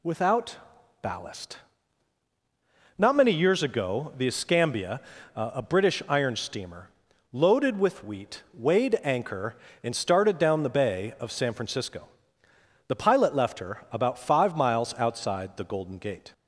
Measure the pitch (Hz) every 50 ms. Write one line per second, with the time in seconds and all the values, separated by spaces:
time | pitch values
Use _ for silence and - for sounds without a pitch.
0 | _ 170 160 - 180 185 220 240 233 - - - - - - - _ _ _ _
1 | - 98 92 90 92 - - - - _ - - _ _ _ _ _ _ _ _
2 | _ _ _ _ _ _ _ _ _ _ _ _ _ _ _ _ _ _ _ -
3 | 202 240 277 285 269 240 185 151 175 185 190 180 156 135 - 120 98 90 98 123
4 | 151 156 - 131 127 127 - - - - 175 170 170 156 117 107 92 90 110 139
5 | - - - - - - _ 113 110 113 - 127 113 - 160 190 196 190 - -
6 | - - 143 143 139 131 113 - - - - 110 92 90 85 87 95 - _ _
7 | _ _ _ _ _ _ - 123 156 185 220 277 285 269 220 190 196 185 - -
8 | - 104 104 95 101 - - - - _ _ 143 117 143 170 214 254 262 - -
9 | - 147 131 123 117 - 104 95 98 117 - - - - - _ - 117 123 -
10 | - - 175 185 208 214 190 143 170 156 156 156 147 127 117 143 135 117 92 92
11 | 98 113 - - 127 113 - - 135 120 110 - 117 - - 135 120 - - 87
12 | - - _ _ _ _ _ _ _ _ _ _ _ _ _ _ _ _ 127 -
13 | - 214 247 277 240 156 143 139 123 - - - 95 90 101 - - - - 110
14 | 127 123 - - - - 151 156 190 202 165 156 135 123 117 117 120 - - -
15 | 120 117 - - - 107 98 95 95 92 - - 98 - 110 95 95 90 95 92
16 | - 104 95 82 _ - _ _ _